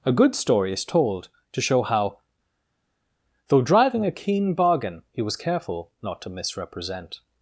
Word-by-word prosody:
A 130 - +2
good 260 - +5
story 95 - +1
is 95 - -2
told 100 - 0 0.2
to - - -4
show 125 -2 +3
how, 105 -3 -1 1.3
though 135 -2 +6
driving 225 - +4
a 180 - 0
keen 200 +1 -1
bargain, 160 - +1
he 120 - -4
was 105 - -3
careful 170 - -5
not - - -8
to - - -10
misrepresent. 90 0 -8
130 Hz, 155 wpm, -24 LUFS, -, 1.3 s, though